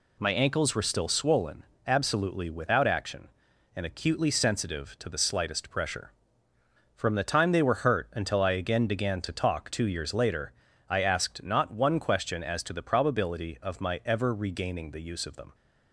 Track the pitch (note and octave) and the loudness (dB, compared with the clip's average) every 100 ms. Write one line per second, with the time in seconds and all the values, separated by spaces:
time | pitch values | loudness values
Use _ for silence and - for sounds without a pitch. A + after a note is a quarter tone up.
0 | _ _ G2+ F#2+ C#3 D3+ D3+ A2 - - | _ _ 0 4 2 4 2 2 0 -2
1 | E2 - D3 D3 D#2 - - _ - B2+ | 0 0 2 2 0 -8 -18 _ 0 2
2 | - G#2+ G2 F#2 E2+ D#2+ D#2+ A#2 C3 E2 | 2 0 -2 -2 -6 -6 2 4 4 2
3 | - - - _ _ _ _ - E2+ - | -2 -14 -16 _ _ _ _ -8 -8 -2
4 | D#3+ D#3+ D#3 - A#2+ G#2 E2 D2+ C#2 - | 0 2 0 2 2 2 -2 -6 -6 -12
5 | F2 D2+ - G2 E2 D#2 - - D#2 - | -10 -2 0 0 -2 -4 -6 -6 -4 -6
6 | - _ _ _ _ _ _ _ _ _ | -12 _ _ _ _ _ _ _ _ _
7 | A2+ G#2 F#2+ D3+ E3+ E3+ C3+ G#2+ B2+ G2 | 0 0 2 2 4 4 4 4 2 2
8 | - - G2 G2+ F#2+ F#2 F2+ A2+ A2 G2 | -2 -6 0 2 2 2 0 0 2 0
9 | G2+ F#2 - - A#2+ D#2 - - A2 E2+ | 0 -2 -6 -2 0 0 -6 -2 -2 -2
10 | D2+ G#2 A#2+ D#2+ C#2+ _ _ _ _ F#2+ | -2 0 0 0 -8 _ _ _ _ 2
11 | F#2+ F2+ - - F2 A#2 D3+ G#2+ C3+ E3 | 2 2 0 -6 0 0 0 0 2 2
12 | - G2 - E2+ D2 E2+ - E2+ - A#2 | 2 0 0 -6 -4 -6 -4 -8 0 2
13 | D3 A2+ F2+ E2+ E2 D#2 F#2+ F2 F#2 F2 | 2 2 0 -2 -6 -6 -8 -4 -4 -2
14 | - A2+ B2 G#2+ G#2 F2+ F#2 F2 D#2+ D#2 | -2 0 0 0 -2 -2 -4 -4 -8 -10
15 | E2 E2+ D#2 C#2 A#1 _ _ _ _ | -8 -8 -8 -10 -18 _ _ _ _